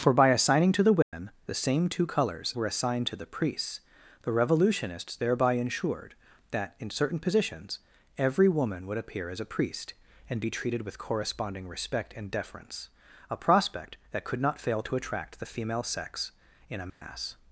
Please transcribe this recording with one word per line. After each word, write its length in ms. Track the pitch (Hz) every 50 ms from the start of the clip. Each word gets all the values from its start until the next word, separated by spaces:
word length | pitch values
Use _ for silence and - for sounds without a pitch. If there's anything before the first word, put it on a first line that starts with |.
For 120 | - 151 127
by 160 | 135 135 135
assigning 420 | 127 117 - - 135 151 170 190
to 120 | 185 - 190
the 140 | 220 214
Women 320 | 165 - _ - 82 90 107 - _ _
the 80 | - -
same 340 | - - 135 131 151 180
two 200 | 175 - - 175
colours 480 | 160 - 156 135 101 85 82 - - -
were 120 | 123 110
assigned 420 | 104 - - - 123 123 123 123 -
to 80 | -
the 100 | 92 87
Priests, 540 | - - - 165 147 - - - - - - _ _ _ - - - - _
the 80 | - 127
Revolutionists 880 | 113 117 120 131 165 156 180 220 208 - - 95 87 85 - - -
thereby 380 | - 123 117 127 123 131 123 123
ensured 600 | 123 120 123 - - - 165 104 78 - - - _ _ - - _ _ _
that, 240 | - 110 101 - _ _
in 100 | 117 107
certain 300 | - - 147 139 - 160
positions, 640 | - 185 170 220 - - 92 80 90 98 - - _ _ _ _ _ _ _
every 300 | - 135 135 131 190 190
Woman 400 | 196 170 151 135 110 95 90 92
would 100 | 95 104
appear 320 | 113 110 - - 101 87 85
as 120 | 92 92
a 100 | 110 -
Priest, 440 | - - 143 - - - - - - _ - _ - - - -
and 100 | 127 110
be 120 | 104 113
treated 320 | - - - 123 117 117
with 160 | 107 101 - -
corresponding 680 | - - 113 107 107 - - - 110 101 95 95 95
respect 460 | 90 80 - - - - 117 104 - -
and 160 | 117 104 95
deference, 600 | 101 107 92 - - 87 82 - - - - - _ _ _ - - - - _
a 80 | 113
prospect 600 | - - - 175 202 190 - - 87 87 - - - _ -
that 100 | - 104
could 180 | - - 135 123
not 200 | 135 143 151 -
fail 220 | - 127 113 107
to 120 | 110 - 131
attract 460 | 127 - - - 85 78 - - -
the 60 | -
Female 360 | - - 120 113 110 113 117
Sex 480 | 120 - - - 85 - - - - - _ _ _ - _ _ - -
in 100 | 120 98
a 80 | 90
mass. 480 | 92 - _ - - - - - - - _ _ -